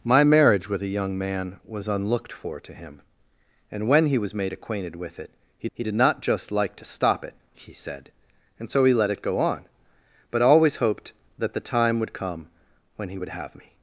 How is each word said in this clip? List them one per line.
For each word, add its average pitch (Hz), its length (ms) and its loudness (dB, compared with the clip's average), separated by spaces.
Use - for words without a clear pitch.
My 127 200 6
marriage 143 440 6
with 98 140 -2
a 101 60 -4
young 98 280 -2
man 95 480 -4
was 104 240 -8
unlooked 104 440 -2
for 78 280 -10
to 80 140 -18
him, 73 280 -16
and 107 160 -4
when 151 200 4
he 139 100 0
was 104 160 -4
made 98 180 -4
acquainted 90 440 -8
with 85 240 -10
it 80 100 -12
he 113 160 -6
he 120 100 -6
did 107 100 -4
not 127 280 2
just 107 300 -2
like 104 260 0
to - 80 -18
stop - 360 0
it, - 120 -14
he - 200 -20
said, 69 360 -12
and 113 120 -10
so 135 160 2
he 131 80 6
let 110 160 4
it 101 120 -4
go 95 160 -2
on, 113 280 -2
but 117 100 0
always 151 360 6
hoped 110 340 -2
that 113 140 -2
the 110 80 -4
time 117 400 0
would 110 140 -4
come 82 340 -8
when 98 140 -8
he 95 80 -10
would 90 140 -8
have 80 260 -10
me. - 160 -20